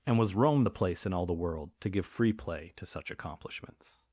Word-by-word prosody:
And 120 -4 +5
was 110 -4 +3
Rome 140 +2 +6
the 105 - +3
place 90 +1 -1
in 95 - -1
all 90 0 0
the 90 - -1
world 85 -3 -4
to 105 - -2
give 100 -2 -1
free 115 -2 +2
play 85 -5 -8
to - - -11
such - - -8
accomplishments? - - -12
95 Hz, 235 wpm, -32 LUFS, 85-115 Hz, -, Rome